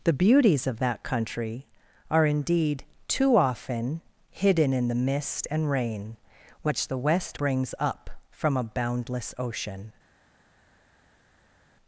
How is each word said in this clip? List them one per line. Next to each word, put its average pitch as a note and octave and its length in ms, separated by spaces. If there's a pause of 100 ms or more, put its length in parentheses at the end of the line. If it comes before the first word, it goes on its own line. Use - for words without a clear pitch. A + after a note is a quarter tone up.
The E3 100
beauties G3 520
of A#2 140
that B2 240
country A#2 600 (440)
are D#3+ 160
indeed D3+ 580 (240)
too C4+ 300
often C3 640 (300)
hidden E3 420
in B2 140
the A#2+ 80
mist C3+ 560
and D#3 180
rain A2+ 480 (460)
which - 240
the C3+ 100
west C#3+ 420
brings C3 420
up - 300 (220)
from C#3+ 260
a B2+ 60
boundless B2 760
ocean. G#2+ 540 (1900)